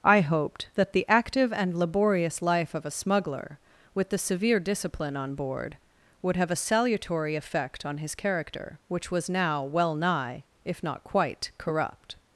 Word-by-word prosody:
"I 205 +1 +9
hoped 155 -3 -1
that 195 -1 +2
the 185 - +3
active 235 +3 +5
and 190 -5 0
laborious 175 -1 +2
life 175 -2 +2
of 160 -3 -5
a 150 - -5
smuggler, 150 -5 -1 0.3
with 190 -1 -1
the 200 - 0
severe 210 +5 +3
discipline 180 -6 -3
on 135 0 -5
board, 140 -2 -6 0.4
would 185 -1 0
have 180 -1 +1
a - - +2
salutary 190 -8 +1
effect 150 -3 -4
on 145 0 -5
his 150 0 -5
character, 165 -5 -4
which 175 -1 -5
was 175 0 -1
now 175 -6 +1
well 165 +3 +1
nigh, 150 -7 -1 0.2
if - - -5
not - - -5
quite, - - 0
corrupt. - - -3
175 Hz, 165 wpm, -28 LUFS, 150-195 Hz, 0.4 s, I